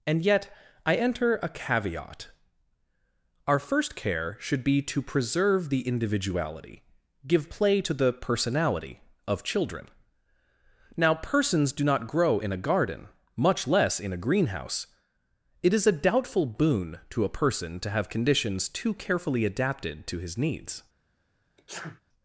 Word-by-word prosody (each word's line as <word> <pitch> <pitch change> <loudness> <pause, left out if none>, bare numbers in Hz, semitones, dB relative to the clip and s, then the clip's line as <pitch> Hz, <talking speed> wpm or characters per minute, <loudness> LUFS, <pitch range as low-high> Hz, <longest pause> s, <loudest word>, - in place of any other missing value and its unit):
And 160 +2 +1
yet 200 0 +3 0.3
I 160 +1 +5
enter 240 0 +2
a 170 - -4
caveat. 105 - -4 1.2
Our 145 0 +4
first 290 - -1
care 85 -2 -3
should 140 -3 -2
be 140 +1 +3
to 140 0 -2
preserve 165 - +1
the 130 -2 -1
individuality, 95 -9 -3 0.4
give 165 -1 +2
play 200 -1 +3
to 180 -4 -1
the 130 -3 +2
personality, 120 - -1 0.3
of - - -2
children. - - -3 1.1
Now 160 -1 +5
persons 160 - +2
do 145 - -2
not 135 -5 +2
grow 165 +6 +3
in 105 -2 -4
a 90 -1 -7
garden, - - 0 0.3
much - - +2
less - - +4
in 100 -2 -6
a 90 - -7
greenhouse. - - 0 0.7
It 180 +4 +4
is 220 -2 +3
a 185 -9 +4
doubtful 240 - +2
boon 105 - 0
to - - 0
a - - -2
person 85 +1 -2
to 105 - -4
have 105 0 -1
conditions 115 -6 +1
too 225 -2 -2
carefully 175 - -1
adapted 105 - -3
to 90 - -5
his 90 +1 -8
needs. 145 +1 -4
140 Hz, 140 wpm, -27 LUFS, 105-175 Hz, 1.2 s, I